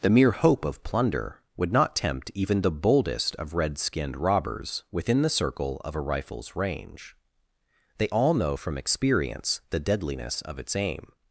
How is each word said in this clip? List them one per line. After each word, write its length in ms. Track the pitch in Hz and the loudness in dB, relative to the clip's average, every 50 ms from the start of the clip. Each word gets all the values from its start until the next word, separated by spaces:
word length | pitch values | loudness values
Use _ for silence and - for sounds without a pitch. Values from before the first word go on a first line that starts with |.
The 80 | - 98 | 4 6
mere 220 | 107 123 131 123 | 8 8 8 6
hope 340 | 101 - - 165 151 - - | 4 4 4 4 4 4 0
of 180 | 71 71 - | -6 -6 -6
plunder 600 | - - - 110 131 117 73 62 53 50 - _ _ _ _ | -8 -2 0 2 2 2 0 -2 -4 -6 -12 _ _ _ _
would 160 | - 90 85 101 | -2 -2 2 4
not 200 | 127 151 - - | 2 2 2 0
tempt 380 | - - 82 67 65 - - - | -2 -2 -2 -2 -2 -8 -10 -4
even 280 | 98 95 - 101 101 | -4 0 2 2 2
the 100 | 90 92 | 4 2
boldest 640 | 78 76 82 104 131 143 98 73 58 - - - - | 0 2 4 4 4 4 4 0 -2 -4 -4 -6 -6
of 180 | - 80 73 80 | -6 -8 -4 0
red 240 | 85 78 78 73 | 0 0 0 -2
skinned 380 | - - - - 80 76 69 65 | -6 -8 -6 -4 -4 -4 -4 -4
robbers 680 | 65 78 92 101 95 - 113 110 107 - - - - _ _ | -2 0 2 2 2 0 -2 -8 -8 -8 -10 -10 -10 _ _
within 320 | - 85 - - 117 135 147 | -6 -4 0 2 2 2 2
the 60 | 160 | 2
circle 520 | - - 85 69 - - 69 69 65 - - | 0 0 -2 -2 -2 -2 -4 -4 -4 -6 -8
of 100 | 73 73 | -6 -4
a 60 | 78 | -4
rifle's 560 | 71 69 71 69 69 - - 58 - - - | -2 -2 -2 -2 -4 -6 -12 -12 -12 -8 -4
range. 640 | 92 95 98 82 - - - - 71 - - - _ _ _ _ _ _ _ _ _ _ _ _ _ _ _ _ | -4 -2 -2 -4 -6 -10 -14 -16 -18 -18 -20 -20 _ _ _ _ _ _ _ _ _ _ _ _ _ _ _ _
They 100 | - 107 | -4 -4
all 280 | - 107 110 127 151 170 | 0 2 2 2 4 4
know 220 | 131 85 73 71 | 2 2 0 0
from 200 | - - 85 73 | -2 -4 -6 -6
experience 840 | 67 - - - - 131 135 131 90 71 60 57 - - - - - _ _ | -4 -4 -4 -2 0 2 2 2 2 2 0 -6 -6 -4 -6 -6 -6 _ _
the 80 | - 82 | -4 -2
deadliness 640 | 73 - 104 104 87 71 69 64 60 58 - - - | 0 0 0 0 0 -4 -4 -6 -6 -8 -8 -8 -8
of 160 | - 73 67 | -10 -10 -10
its 160 | 64 - - | -8 -4 -4
aim. 380 | 98 101 92 69 - - - _ _ _ _ | -2 -2 -2 -4 -6 -12 -18 _ _ _ _